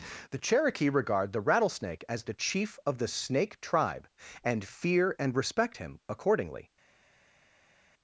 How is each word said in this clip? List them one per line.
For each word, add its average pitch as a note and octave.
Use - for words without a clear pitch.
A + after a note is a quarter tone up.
The C3
Cherokee A#3
regard G#2
the G#2
rattlesnake D#3+
as A2+
the A2+
chief -
of C3+
the A#2+
snake -
tribe G#2+
and A2
fear F3
and C3+
respect A3
him C#2+
accordingly. G#2+